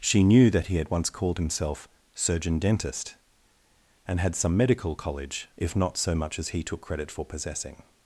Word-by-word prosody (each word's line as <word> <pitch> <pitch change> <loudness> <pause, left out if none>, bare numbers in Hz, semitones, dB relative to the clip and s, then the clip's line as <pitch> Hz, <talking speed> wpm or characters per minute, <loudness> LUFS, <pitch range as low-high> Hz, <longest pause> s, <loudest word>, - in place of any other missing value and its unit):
She 100 -3 +5
knew 115 +5 +9
that 85 -5 +1
he 95 - -2
had 80 -2 -2
once 85 -2 +1
called 90 -1 -3
himself 80 -3 -3 0.3
surgeon 85 -1 0
dentist, 100 +5 -1 0.9
and 90 -2 -2
had 90 -2 0
some 85 0 +1
medical 120 -10 +2
college, 70 -2 -7
if 85 0 -4
not 90 -2 0
so 85 - 0
much 80 -1 -3
as 80 0 -4
he 85 -2 -4
took - - -7
credit 75 -1 -7
for - - -7
possessing. - - -8
85 Hz, 185 wpm, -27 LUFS, 80-95 Hz, 0.9 s, knew